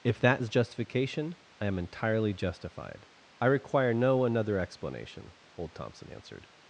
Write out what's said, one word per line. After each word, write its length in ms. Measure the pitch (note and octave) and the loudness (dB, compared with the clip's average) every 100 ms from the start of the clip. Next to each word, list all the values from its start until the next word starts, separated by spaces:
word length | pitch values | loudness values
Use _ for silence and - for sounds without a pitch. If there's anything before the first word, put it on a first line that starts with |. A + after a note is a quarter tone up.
If 160 | A#2+ G#2+ | 0 4
that 220 | B2+ - | 4 4
is 100 | A#2 | 2
justification, 840 | B2+ A#2 - A2+ B2+ C3 - D3+ F3 - - | 2 2 -2 -2 -2 -2 -2 -6 -8 -18 -6
I 60 | G#2 | -2
am 120 | F#2 | -2
entirely 540 | F2 - A2+ A2 G#2+ | -4 -2 0 2 2
justified." 760 | G2 F#2 - E2+ - A#1+ G1+ - - - - | 0 -4 -4 -12 -12 -12 -14 -20 -20 -20 0
"I 60 | A#2+ | 2
require 460 | C#3 - C#3+ B2+ | 2 2 2 2
no 320 | A#2 B2+ C3 | 2 4 4
another 340 | B2 A#2 G#2+ G2 | 2 2 2 0
explanation," 760 | F2 - D2+ B1 A1+ - G#1 - - - | -2 -6 -8 -8 -12 -14 -18 -20 -20 -10
old 180 | D#2+ | -10
Thompson 360 | - A#1 - - | -8 -14 -14 -16
answered. 380 | - - G1+ - - | -16 -16 -18 -20 -20